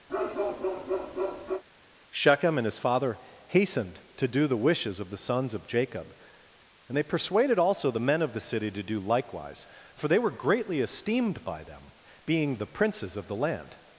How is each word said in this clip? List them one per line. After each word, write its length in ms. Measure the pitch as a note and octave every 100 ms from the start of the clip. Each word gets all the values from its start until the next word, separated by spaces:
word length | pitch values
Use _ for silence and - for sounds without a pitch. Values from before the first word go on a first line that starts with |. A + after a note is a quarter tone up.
| - - F#4 - F#4+ - - F3 - F#4+ - F#3 - - - F#4+ - - - - -
Shechem 460 | - D3+ C#3+ F3 D3+
and 80 |
his 140 | A2+ -
father 400 | C3 B2 C3+ G#2 - - -
hastened 540 | F3+ G3+ - F#2+ E2+ - -
to 100 | B2+
do 200 | B2 D3+
the 100 | A#2+
wishes 420 | C3 F3 A2+ F#2+
of 120 | F#2+
the 60 | G2+
sons 380 | - B2 C3
of 120 | G#2 -
Jacob, 480 | A#2+ B2+ F#2 D#2 - - - - - - - -
and 80 |
they 80 | C3+
persuaded 560 | D3+ E3 - G3 C#4 F3+
also 320 | E3+ G3 C#3+
the 80 | A2+
men 220 | B2 D#3+
of 120 | D#3
the 80 | G#2+
city 300 | - A2+ G#2+
to 120 | G2
do 160 | F#2+ A2
likewise, 680 | F#2+ A#2+ - F2 C#2+ C#2+ - - -
for 120 | - D3
they 120 | F#3
were 120 | A#3
greatly 500 | A#2 B2+ A3+ G#3 D#3+
esteemed 640 | A2+ - - A#3+ A#3 E3
by 200 | F#2+ D#2
them, 280 | D2 D2+ C#2 - - -
being 320 | - D#3+ D3 A#2
the 100 | G#2
princes 500 | - G#3+ - F#2 G#2
of 100 | F2
the 80 |
land. 420 | G#2 D3 G#2 C2+ - -